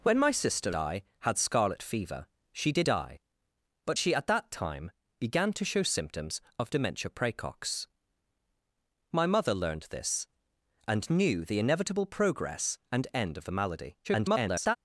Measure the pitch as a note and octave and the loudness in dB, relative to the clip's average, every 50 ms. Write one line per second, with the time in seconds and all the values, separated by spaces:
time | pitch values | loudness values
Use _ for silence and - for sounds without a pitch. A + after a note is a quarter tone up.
0 | - A#3 A3+ C4 C#4+ D4 B3+ - - B2+ - - - G2+ F2 D#2+ D#2 D2+ E2 G2+ | 4 4 4 6 4 4 2 2 0 0 0 0 -2 -2 0 0 0 -2 -2 -4
1 | - _ _ _ - A#2 A2 - - - - A#2+ G#2+ G2 - - - - - A2+ | -6 _ _ _ -2 0 0 0 0 2 4 4 4 4 2 -4 -6 -6 -4 -4
2 | F#2 - - C2+ - _ _ _ _ _ _ - - D3+ C#3 E3+ E3+ C#3+ A#2 E2+ | -4 -4 -8 -10 -10 _ _ _ _ _ _ -2 -2 0 2 2 2 2 2 0
3 | C#2 B1+ - - _ _ _ _ _ _ _ _ _ _ _ _ _ - D#3+ - | -2 -6 -14 -20 _ _ _ _ _ _ _ _ _ _ _ _ _ -2 -2 0
4 | - F3+ D3+ C#3 - - G#3+ A3+ - _ - - G2+ D#2+ D2 C#2 D#2 F#2 _ _ | 2 2 2 2 2 2 0 0 0 _ -6 -6 -4 -4 -4 -6 -10 -12 _ _
5 | _ _ _ _ B2 A#2 - E3 F#3+ G#3+ G3+ - G#3 - - G3+ F#3 - - - | _ _ _ _ -6 0 0 2 2 2 0 -2 -4 0 0 0 0 2 0 -2
6 | D#2+ D2 - D#2+ D2+ D#2 - - _ - _ - A#2+ - - C#3+ B2+ G2 - - | -2 -4 -6 -8 -6 -6 -6 -8 _ -10 _ -6 -4 0 0 0 0 0 -2 -4
7 | - - _ - B2 A#2+ - - - C#2+ - _ - - - - - _ _ _ | -8 -8 _ -2 -2 -2 -2 -4 -8 -8 -8 _ -8 -6 -6 -6 -10 _ _ _
8 | _ _ _ _ _ _ _ _ _ _ _ _ _ _ _ _ _ _ _ _ | _ _ _ _ _ _ _ _ _ _ _ _ _ _ _ _ _ _ _ _
9 | _ _ - E3+ E3 F3 G3 A3 - - G#2 F#2+ F2+ D#2+ D#2 D#2+ - - - - | _ _ 0 2 4 4 4 4 4 2 0 0 0 -2 -2 -4 -8 -10 -10 -6
10 | - - - - - _ _ _ _ _ _ _ _ _ _ _ _ - G#2+ G#2+ | -4 -4 -4 -4 -6 _ _ _ _ _ _ _ _ _ _ _ _ 0 0 0
11 | - - E3 F3+ G3+ E3+ G#2 E2+ E2 - G#2+ G#2 G#2+ B2 D#3 F3 G3 - F#3+ G3+ | 2 2 2 2 4 2 2 0 -2 0 0 2 4 2 2 2 0 -2 0 -2
12 | G3 F#3+ - - G#3 G3 D#3+ - - C#2+ D2+ - - - - _ _ _ B2 B2 | -2 -2 0 2 2 2 2 0 -4 -6 -4 -4 -4 -6 -6 _ _ _ -2 -2
13 | B2+ - - B2+ A2 E2+ D2 D#2+ - - F2 G2 G2+ F#2+ E2 D#2 C#2 B1+ - _ | -2 0 -2 -2 -2 -2 -4 -6 -6 -4 -2 -2 -2 -2 -2 -6 -8 -12 -14 _
14 | _ - G3+ G#2+ G#2+ G3 G#3+ E3+ A#2 F#3+ F2+ F2 - G#3+ A#3 _ | _ 0 2 2 4 4 2 2 2 2 0 0 2 0 0 _